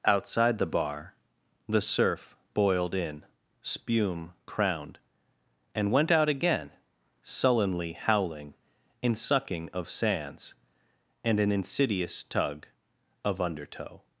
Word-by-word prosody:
Outside 115 +3 +4
the - - +1
bar 75 +1 -3 0.5
the - - +3
surf - - +1 0.2
boiled 95 -3 +2
in 80 -5 -3 0.4
spume 90 -7 -1
crowned, - - -1 0.8
and 105 -1 +1
went 150 +7 +4
out 155 -2 +6
again 145 - +1 0.5
sullenly 95 -10 +2
howling 80 -9 0 0.5
in 120 -1 +3
sucking 110 - 0
of 90 -3 -5
sands - - -1 0.7
and 110 -2 +3
an 105 0 +3
insidious 100 -1 +1
tug 75 +1 -2 0.6
of 100 -2 -1
undertow. 80 -5 -6
100 Hz, 105 wpm, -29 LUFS, 85-115 Hz, 0.8 s, out